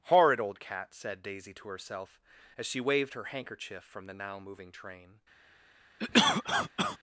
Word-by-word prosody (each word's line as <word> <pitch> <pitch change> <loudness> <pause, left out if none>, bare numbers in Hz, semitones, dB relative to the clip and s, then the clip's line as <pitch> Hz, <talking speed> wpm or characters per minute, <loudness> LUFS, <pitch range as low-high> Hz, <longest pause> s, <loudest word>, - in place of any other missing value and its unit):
'Horrid 170 -1 +8
old 100 - -4
cat!' - - -9
said 95 -1 -8
Daisy 100 0 -11
to 105 - -18
herself, 95 -1 -10 0.4
as - - -7
she 130 - -2
waved 140 +1 +2
her - - -9
handkerchief 135 -3 -9
from 100 -3 -15
the 95 - -13
now 100 0 -9
moving 95 -2 -16
train. 95 +2 -17
100 Hz, 145 wpm, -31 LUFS, 95-125 Hz, 0.4 s, Horrid